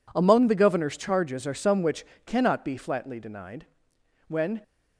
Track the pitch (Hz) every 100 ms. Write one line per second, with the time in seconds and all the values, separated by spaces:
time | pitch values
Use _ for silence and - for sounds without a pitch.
0 | - 160 180 233 247 196 202 175 147 -
1 | - 190 160 131 135 135 202 202 165 139
2 | - _ - 240 247 139 156 131 - 131
3 | 135 120 110 104 92 127 - _ _ _
4 | _ _ _ 160 160 220 _ _ _